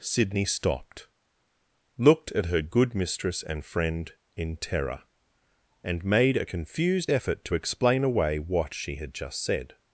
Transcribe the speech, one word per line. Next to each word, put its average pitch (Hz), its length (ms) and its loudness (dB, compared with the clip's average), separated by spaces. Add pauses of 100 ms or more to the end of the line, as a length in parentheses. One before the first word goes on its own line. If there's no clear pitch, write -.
Sydney 101 440 0
stopped; - 640 -4 (880)
looked 143 360 6
at 92 160 0
her 82 160 2
good 120 320 2
mistress 92 480 -4
and 78 200 -6
friend 82 480 -2 (240)
in 82 220 -4
terror; 67 460 -4 (800)
and 87 200 -2
made 120 340 4
a 90 80 0
confused 160 680 -2
effort 131 360 -2
to 90 100 -2
explain 123 500 0
away 87 340 2
what 80 360 -2
she - 240 -8
had 76 160 -10
just - 320 -10
said. 69 300 -4 (180)